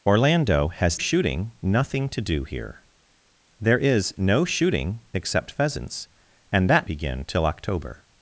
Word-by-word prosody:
Orlando 105 - +4
has 85 -1 0
shooting 140 - 0
nothing 135 +7 0
to 135 - -5
do 80 - -2
here. - - -10 0.8
There 115 +3 +4
is 125 -8 +2
no 100 - +3
shooting, 170 - 0 0.2
except 95 - -2
pheasants, 145 0 -3 0.4
and 95 -2 +3
that - - +4
begin 70 -4 -6
till 80 - -1
October. 75 - -4
100 Hz, 130 wpm, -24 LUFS, 85-135 Hz, 0.8 s, Orlando